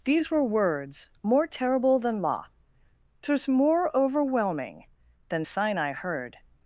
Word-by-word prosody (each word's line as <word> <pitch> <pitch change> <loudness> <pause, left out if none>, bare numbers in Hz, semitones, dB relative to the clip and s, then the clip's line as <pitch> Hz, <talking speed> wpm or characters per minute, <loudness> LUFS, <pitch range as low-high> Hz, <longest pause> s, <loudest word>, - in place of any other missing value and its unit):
These 315 +4 +1
were 305 -2 +3
words 175 - 0
more 260 +9 +3
terrible 260 -3 +2
than 235 -4 -2
law; - - -2 0.7
twas 285 -2 0
more 310 +6 +3
overwhelming 260 - 0 0.4
than 165 -1 -3
Sinai 175 -4 0
heard. 135 -7 -7
255 Hz, 115 wpm, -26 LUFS, 185-280 Hz, 0.7 s, were